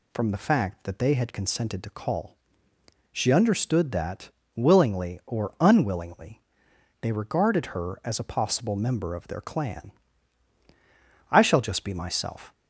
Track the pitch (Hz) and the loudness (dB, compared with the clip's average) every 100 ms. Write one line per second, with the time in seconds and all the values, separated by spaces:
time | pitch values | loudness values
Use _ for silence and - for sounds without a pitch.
0 | _ - 113 98 - 143 98 - - 95 | _ -4 -2 -4 0 0 0 -4 -10 -2
1 | 127 135 120 - 95 - 113 95 - - | 0 0 -2 -6 -6 -6 -6 -8 -10 -10
2 | - 95 - _ _ _ _ _ _ _ | -6 -6 -8 _ _ _ _ _ _ _
3 | _ - 123 143 233 - - 160 151 92 | _ -2 4 4 4 0 2 0 2 -2
4 | 80 95 - _ _ - 127 190 135 95 | -4 -6 -16 _ _ 0 6 6 6 0
5 | 90 87 - 113 104 _ 170 226 107 90 | -6 -8 -8 -4 -4 _ 6 6 4 -2
6 | 85 85 85 113 _ _ _ _ _ _ | -6 -14 -18 -20 _ _ _ _ _ _
7 | 113 107 107 160 214 196 - - 87 95 | -4 -4 -2 2 2 2 -2 -6 -6 -6
8 | - - - - 107 - 113 101 117 120 | -8 -6 -4 -4 -2 -4 -4 -2 -2 -2
9 | 87 85 - 90 - 160 139 - - _ | -4 -8 -8 -10 -8 -6 -6 -8 -16 _
10 | _ _ _ _ _ _ _ _ _ _ | _ _ _ _ _ _ _ _ _ _
11 | _ _ _ 180 226 151 110 92 - 90 | _ _ _ 4 6 2 2 -6 -6 -8
12 | 87 - - - - _ | -6 -8 -8 -12 -20 _